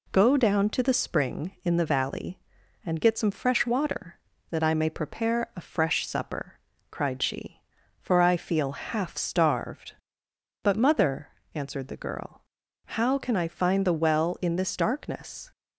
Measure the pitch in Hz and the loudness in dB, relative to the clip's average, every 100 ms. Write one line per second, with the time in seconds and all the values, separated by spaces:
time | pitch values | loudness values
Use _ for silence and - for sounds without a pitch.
0 | _ 190 220 285 226 202 208 - 247 247 | _ 4 6 6 4 4 2 2 0 0
1 | - 160 131 - 175 - 175 170 156 139 | 0 0 0 -4 -8 -4 0 0 2 0
2 | 131 - - 185 _ _ _ _ - 160 | 0 -4 -8 -10 _ _ _ _ -6 2
3 | 226 - 208 - 247 240 240 247 302 - | 2 2 -2 0 -2 0 0 0 -2 -4
4 | 175 - _ _ _ 160 156 156 156 156 | -8 -20 _ _ _ -2 0 2 0 -2
5 | 151 - 226 233 233 - - - 160 - | -8 -2 -2 -2 -4 -10 -8 -2 0 -2
6 | - 123 - - - - _ _ _ - | -4 -6 -4 -8 -8 -16 _ _ _ -4
7 | 143 131 - - - _ _ _ _ _ | -4 -2 -4 -6 -12 _ _ _ _ _
8 | - 180 175 180 - 160 139 139 - 220 | 2 4 4 2 0 0 0 -4 -6 -4
9 | 180 - - - 160 123 - - - - | -4 -6 -4 2 2 2 -4 -12 -16 -20
10 | _ _ _ _ _ _ 202 196 262 311 | _ _ _ _ _ _ 0 2 2 4
11 | 156 139 - _ _ 156 139 139 131 135 | 2 0 -12 _ _ -8 -6 -6 -6 -8
12 | 139 - - - _ _ _ _ - - | -6 -6 -10 -16 _ _ _ _ -10 -2
13 | 240 269 262 208 170 - 180 196 185 160 | 0 0 0 0 -2 0 2 2 2 2
14 | 160 156 165 - 175 170 185 - 185 269 | 2 2 0 0 -2 0 -2 0 0 0
15 | - - - - - _ _ | -6 -10 -10 -16 -18 _ _